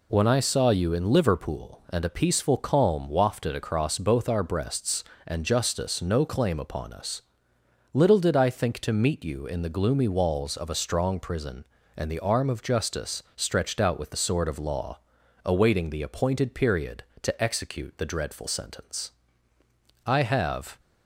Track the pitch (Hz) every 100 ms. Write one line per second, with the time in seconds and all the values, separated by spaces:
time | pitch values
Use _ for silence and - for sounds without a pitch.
0 | _ 104 107 135 - 139 127 98 85 85
1 | 92 156 135 90 - 65 64 - - 87
2 | 85 - 170 - - 127 - 147 110 78
3 | 69 78 104 - 82 71 - 82 78 -
4 | 98 120 123 110 87 85 71 - - -
5 | - - - 82 78 120 117 - 69 -
6 | 87 113 156 - 110 78 65 - 60 -
7 | - - _ _ _ _ _ _ _ 127
8 | 185 208 170 147 127 - 120 - - 107
9 | 123 160 82 67 67 87 82 87 101 139
10 | 120 90 87 73 71 - 82 - - 85
11 | 90 92 - 82 73 64 - _ _ -
12 | 80 80 92 117 135 117 - 117 - -
13 | 55 - _ - - 95 85 - 98 76
14 | 78 - - 87 80 73 76 69 - -
15 | _ _ _ _ - 90 113 92 82 76
16 | 71 - 131 135 127 - 131 90 65 -
17 | _ - - - 113 - - - - -
18 | 76 85 73 - 60 - - - _ -
19 | - _ _ _ _ _ _ _ _ _
20 | - 139 120 131 78 65 - - _ _